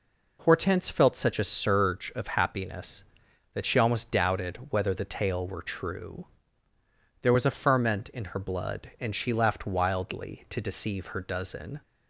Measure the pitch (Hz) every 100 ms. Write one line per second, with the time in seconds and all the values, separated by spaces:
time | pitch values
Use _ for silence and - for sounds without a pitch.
0 | _ _ _ _ - 165 196 185 - -
1 | 135 - 120 - 101 - - 101 98 87
2 | - 117 - - 90 101 95 87 - -
3 | - _ _ _ _ 104 - 127 117 117
4 | - 104 90 95 90 - 131 104 101 95
5 | 98 - 101 90 92 90 - - 85 95
6 | 92 - - _ _ _ _ _ _ _
7 | _ _ 123 123 127 - 143 131 117 104
8 | - 127 95 101 98 90 98 101 - -
9 | 120 - - 113 113 - - 90 90 95
10 | 92 90 95 - - - 101 - 110 98
11 | - 98 92 92 92 - 82 143 _ _